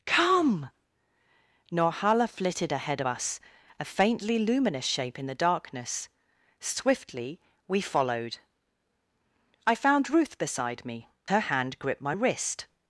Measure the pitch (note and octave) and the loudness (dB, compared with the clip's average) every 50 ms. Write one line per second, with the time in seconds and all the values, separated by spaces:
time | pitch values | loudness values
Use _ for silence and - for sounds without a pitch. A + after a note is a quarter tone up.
0 | _ - - - E4+ F4+ F#4 F#4 E4 C#4 G#3 D#3+ C#3 B2+ _ _ _ _ _ _ | _ 0 2 2 4 4 4 4 4 2 2 0 -4 -10 _ _ _ _ _ _
1 | _ _ _ _ _ _ _ _ _ _ _ _ _ _ F3 E3+ E3 E3 D#3+ - | _ _ _ _ _ _ _ _ _ _ _ _ _ _ 0 2 2 2 2 2
2 | - G#3 A3 A#3 A#3+ A3 - - F#3 F#3 E3+ - F3 D3+ D3 C3+ - - C#3+ C3 | 2 4 4 4 2 0 -2 -2 -2 -2 -2 -2 -2 -2 -2 -4 -2 -4 -2 -2
3 | C#3 B2+ B2 - - - - - _ - _ _ _ _ - _ D3+ - - - | -2 -4 -2 -4 -6 -8 -8 -10 _ -20 _ _ _ _ -12 _ -12 -6 2 2
4 | F#3+ A3 A#3 - G3+ G#3+ A#3 A3+ A3 G#3 A#3+ C4+ C4+ G#3 D3 C3 - - - - | 4 4 4 0 0 0 0 2 2 2 2 2 2 0 0 -2 -4 -2 -2 -2
5 | C3 B2+ - - C3+ C3+ C3 - E3+ F3 F3+ D#3 - - - B2+ A#2+ - - - | -4 -4 -6 -8 -8 -8 -2 0 2 2 2 0 -4 -8 -10 -10 -8 -8 -8 -8
6 | - - _ _ _ _ _ _ _ _ _ _ - - - - - C4 C4 - | -10 -12 _ _ _ _ _ _ _ _ _ _ -10 -8 -8 0 2 2 2 2
7 | - - - B2+ A#2 C3 E3 _ _ _ _ _ _ - F#3 G3+ F#3 - - D3 | -2 -14 -10 -10 -8 -10 -10 _ _ _ _ _ _ -2 -2 -2 -2 0 0 0
8 | C3+ B2 A#2+ A#2 A#2 A#2 - - _ _ _ _ _ _ _ _ _ _ _ _ | 2 2 0 -4 -4 -8 -10 -14 _ _ _ _ _ _ _ _ _ _ _ _
9 | _ _ _ _ _ _ _ _ _ _ _ _ _ A3+ A#3 - - C#4 C#4+ C#4+ | _ _ _ _ _ _ _ _ _ _ _ _ _ 0 0 4 4 4 4 4
10 | C4 - C#4 E4+ D#4 - - _ E3 C#3+ - - B2 A#2+ A#2+ - - B2 A#2 A#2 | 2 4 2 2 2 2 -2 _ -6 -4 -4 -4 -4 -4 -4 -6 -8 -10 -10 -10
11 | - _ _ _ _ - F#3+ G#3+ G#3 - D3 C3 B2+ C3 B2+ _ - C#3 - _ | -12 _ _ _ _ 0 0 0 2 2 0 0 0 -2 -6 _ -4 -4 -4 _
12 | C3 C#3+ D#3 G3 B3 A#3+ C#3+ - - - - - - _ _ _ _ | -2 -4 -2 0 0 0 0 -2 -6 -6 -6 -8 -12 _ _ _ _